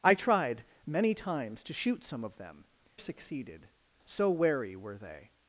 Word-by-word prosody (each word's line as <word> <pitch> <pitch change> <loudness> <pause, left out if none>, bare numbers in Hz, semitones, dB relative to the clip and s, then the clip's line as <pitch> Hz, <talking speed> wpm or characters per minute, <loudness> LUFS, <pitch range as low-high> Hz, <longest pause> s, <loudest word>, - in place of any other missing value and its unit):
I 190 +2 +11
tried 180 - +3 0.2
many 200 +9 +4
times 155 - -5
to 160 - -9
shoot 245 +7 0
some 125 -7 -6
of 110 -3 -10
them, 80 -7 -16 0.3
succeeded, - - -9 0.4
so 200 -1 +2
wary 155 - +2
were 100 +1 -11
they. 75 -8 -15
150 Hz, 155 wpm, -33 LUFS, -, 0.4 s, I